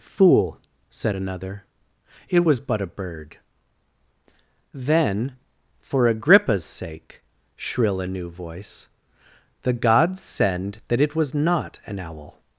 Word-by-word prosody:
"Fool," 190 -3 +4 0.3
said 105 -3 -2
another, 95 +1 -7 0.6
"it 175 -1 +3
was 150 -7 +3
but 110 -2 -3
a 100 - -2
bird." 85 -4 -10 1.4
"Then 135 -4 0 0.4
for 130 -3 +1
Agrippa's 115 - +5
sake," 80 +1 -9 0.3
shrill 105 -6 -1
a 90 - -4
new 90 -2 -6
voice, 85 +3 -11 0.7
"the 125 - +1
gods 125 +11 +3
send 100 - 0
that 120 +3 +1
it 145 +1 +2
was 155 -4 0
not 160 +3 0
an 100 - -7
owl." 80 -4 -12
105 Hz, 120 wpm, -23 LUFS, 95-140 Hz, 1.4 s, Agrippa's